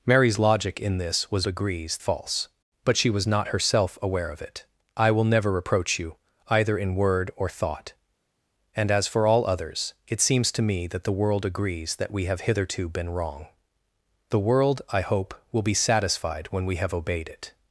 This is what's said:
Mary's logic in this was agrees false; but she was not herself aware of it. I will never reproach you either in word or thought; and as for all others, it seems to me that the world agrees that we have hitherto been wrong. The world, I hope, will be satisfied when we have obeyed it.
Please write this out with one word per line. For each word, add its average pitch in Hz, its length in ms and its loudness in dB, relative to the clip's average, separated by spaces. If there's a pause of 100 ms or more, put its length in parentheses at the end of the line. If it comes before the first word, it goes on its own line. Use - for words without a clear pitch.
Mary's 123 360 4
logic 107 400 2
in 98 180 -2
this 85 320 -4
was 98 160 0
agrees 90 520 -4
false; - 520 -4 (360)
but 127 100 4
she - 140 2
was 101 180 0
not 107 220 2
herself - 540 0
aware 92 260 -2
of 78 140 -12
it. - 240 -14 (280)
I 110 160 4
will 110 140 4
never 110 260 4
reproach 92 480 0
you 82 180 -10 (300)
either 107 300 2
in 92 180 -2
word 92 420 2
or 92 120 -2
thought; - 460 -4 (800)
and 107 160 0
as 101 160 2
for 110 180 2
all 113 180 4
others, 87 500 -4 (120)
it 110 140 -6
seems 127 320 2
to 117 100 -2
me 95 240 0
that 90 160 -6
the 98 160 -2
world 104 260 0
agrees 92 520 -4
that - 160 -6
we 95 140 -2
have 92 160 -2
hitherto 98 460 -2
been 85 220 -6
wrong. 78 380 -6 (840)
The 110 100 2
world, 131 500 2
I 101 100 2
hope, 98 340 -2 (180)
will 110 120 0
be 104 100 2
satisfied 87 760 0
when 92 120 -2
we 92 120 -2
have 90 180 -2
obeyed 85 340 -4
it. - 260 -16 (180)